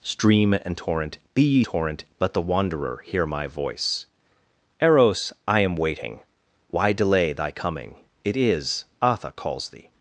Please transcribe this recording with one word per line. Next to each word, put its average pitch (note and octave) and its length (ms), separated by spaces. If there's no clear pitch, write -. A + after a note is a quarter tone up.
Stream G#2+ 520
and F2+ 220
torrent, D#2+ 420
be C#3 100
ye C#3 200
torrent! D#2+ 420
Let F#2 120
the F2 100
wanderer E2+ 640
hear F2+ 200
my D2 220
voice. C#2 600
Eros, C#3 520
I G#2 140
am F#2 160
waiting. D2 440
Why G2 220
delay F#2+ 400
thy D2+ 180
coming? D2 440
It G2+ 120
is G2+ 480
Atha A#2 360
calls C2+ 320
thee. - 320